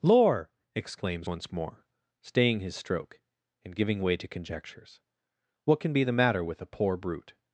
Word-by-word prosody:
"Lor!" 215 +3 +7 0.2
exclaims 90 -3 -5
once 90 0 -6
more, 80 -4 -7 0.3
staying 120 -3 +4
his 95 -2 -7
stroke, - - -5 0.4
and 90 - -15
giving 110 -2 0
way 90 -1 +2
to - - -10
conjectures, 85 -2 -11 0.6
"what 155 0 +6
can 165 -4 -2
be 135 -1 +5
the 130 -2 +2
matter 120 -6 +4
with 85 0 -7
a - - -8
poor 95 0 -1
brute? 90 -2 -8
95 Hz, 165 wpm, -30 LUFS, 90-125 Hz, 0.6 s, Lor